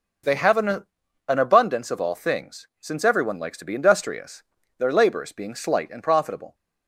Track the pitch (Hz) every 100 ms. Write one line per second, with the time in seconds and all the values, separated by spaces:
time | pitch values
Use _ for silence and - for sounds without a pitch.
0 | _ _ 143 139 185 220 214 196 - _
1 | _ _ - 135 127 214 226 120 123 110
2 | 87 87 175 113 - - - _ - 156
3 | 220 220 113 95 82 - - 117 180 196
4 | - 64 - - _ _ _ _ 127 165
5 | 226 80 69 - 101 131 - 120 80 117
6 | 160 160 151 90 90 _ _ _